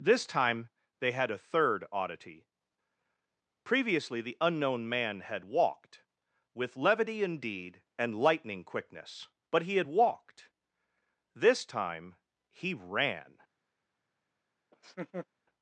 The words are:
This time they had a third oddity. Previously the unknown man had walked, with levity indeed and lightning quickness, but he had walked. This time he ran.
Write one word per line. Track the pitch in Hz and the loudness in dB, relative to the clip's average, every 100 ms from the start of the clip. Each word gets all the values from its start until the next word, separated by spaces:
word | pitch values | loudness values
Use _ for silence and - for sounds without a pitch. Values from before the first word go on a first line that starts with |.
This | 143 247 | 6 4
time | - 151 123 117 117 _ _ _ | 4 2 2 2 -6 _ _ _
they | 123 | -2
had | 127 127 | 0 -2
a | 98 | -2
third | _ 165 143 101 - | _ 2 4 2 -2
oddity. | 98 90 82 - 80 _ _ _ _ _ _ _ _ _ _ _ _ | -4 -2 -6 -14 -20 _ _ _ _ _ _ _ _ _ _ _ _
Previously | - 262 233 160 - 117 | -2 0 2 0 0 -6
the | 117 - | -6 0
unknown | 170 160 139 123 113 | 0 2 0 0 -2
man | 123 113 98 | -2 -2 -4
had | - 101 | -6 -8
walked, | 90 143 123 67 _ - _ _ _ _ _ | -4 0 0 0 _ -20 _ _ _ _ _
with | 117 123 131 | -6 -6 0
levity | 156 220 220 220 | 2 2 0 -2
indeed | 196 160 117 98 90 - _ - | -4 -4 -6 -8 -10 -16 _ -4
and | 120 107 | -4 2
lightning | 147 160 110 95 | 2 2 -4 -10
quickness, | 85 117 - 82 - - - _ _ | -6 -8 -8 -18 -16 -16 -18 _ _
but | 165 | 0
he | 170 196 | 2 0
had | 139 | 2
walked. | 170 233 - - - - _ _ _ _ _ _ _ _ | 4 4 2 -14 -20 -20 _ _ _ _ _ _ _ _
This | 117 185 254 | 2 4 4
time | - 113 92 82 87 - _ _ _ | -4 -4 -4 -6 -12 -20 _ _ _
he | - 180 | -8 -6
ran. | 143 90 104 139 85 67 65 _ _ _ _ _ _ _ _ _ _ _ _ _ _ - - 165 185 - _ _ _ | -6 -4 0 0 -2 -12 _ _ _ _ _ _ _ _ _ _ _ _ _ _ _ -18 -12 -10 -10 -12 _ _ _